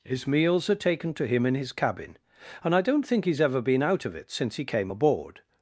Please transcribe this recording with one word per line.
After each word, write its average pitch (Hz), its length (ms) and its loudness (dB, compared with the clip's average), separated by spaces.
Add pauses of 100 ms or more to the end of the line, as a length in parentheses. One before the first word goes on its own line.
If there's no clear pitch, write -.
His 127 220 -6
meals 160 440 2
are 208 60 4
taken 170 400 -2
to 139 120 -2
him 120 180 2
in 127 100 2
his 135 160 -6
cabin, - 480 -4 (460)
and 170 100 2
I 185 80 4
don't 269 240 2
think 208 200 0
he's 151 140 0
ever 135 200 2
been 131 220 2
out 170 240 0
of 92 100 -6
it 80 140 -14
since 123 260 -4
he 147 80 -6
came 101 260 -2
aboard." 98 540 0 (200)